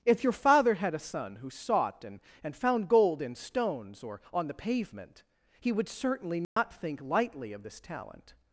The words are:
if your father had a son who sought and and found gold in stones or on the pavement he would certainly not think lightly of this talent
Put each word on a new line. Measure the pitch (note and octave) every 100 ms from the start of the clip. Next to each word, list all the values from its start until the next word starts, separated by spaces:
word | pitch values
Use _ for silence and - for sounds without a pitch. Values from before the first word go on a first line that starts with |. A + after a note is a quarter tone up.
if | - A#3
your | B3+
father | G#3 C#4 D4 A#3+
had | F#3+ F#3+
a | D3+
son | - D#3+ G#2 G2+
who | C3
sought | - - G3+ A2 -
and | A2 G2 _ -
and | D#3
found | - B3 A#3+ F3+
gold | A3+ G3 D3+
in | C3
stones | B2 - B3+ A3+ C#3 G2+ G2+
or | A#2 G#2 -
on | F3+ D#3
the |
pavement | - G#3+ B3 G#3 G2+ F2+ - _ _ _ _
he | A#3+
would | G#3+ G#3+
certainly | - C4 C4 F3 E3+
not | E3+ A3 A#3
think | - E3 D3
lightly | C3+ F3 A#3 D3 A2+
of | G2+
this | G#2 -
talent | - D3+ - - - - _